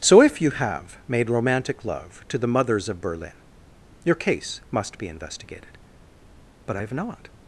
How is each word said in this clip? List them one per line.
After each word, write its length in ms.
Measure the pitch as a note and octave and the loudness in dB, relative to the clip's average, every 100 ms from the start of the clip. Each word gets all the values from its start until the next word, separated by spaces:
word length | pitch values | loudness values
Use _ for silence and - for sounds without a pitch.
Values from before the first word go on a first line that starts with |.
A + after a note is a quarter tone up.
So, 160 | - F#3+ | 10 8
if 220 | G3 - | 8 4
you 80 | D#3 | -2
have 480 | - A#2+ D2+ F2 - - | 0 -4 -4 -10 -20 -4
made 220 | A#2+ A#2 | -2 2
romantic 560 | A#2 B2 C3 B2+ - | 2 2 0 -2 -6
love 400 | A2 C#2+ D#2 - - | -6 -8 -10 -20 -8
to 100 | B2 | -2
the 80 | A#2+ | 0
mothers 420 | B2 A#2+ G#2+ F#2 | 2 2 0 -2
of 120 | F2+ | -6
Berlin, 360 | F2+ E2+ E2 - - - - - - - | -6 -6 -10 -16 -20 -20 -20 -20 -20 -6
your 120 | E3+ | -2
case 440 | E3+ - G#2 - - - | 0 0 -2 -6 -14 -4
must 260 | A2+ G2+ - | -4 -4 -10
be 100 | F#2+ | -12
investigated." 680 | D#2+ D#2 - - F2 - - - - - - - - - - | -12 -14 -14 -16 -18 -18 -20 -20 -20 -20 -20 -20 -20 -20 -16
"But 100 | - | -8
I 80 | G2 | -8
have 120 | G#2+ | -6
not." 360 | C3 A3+ - - - | -6 -8 -12 -20 -20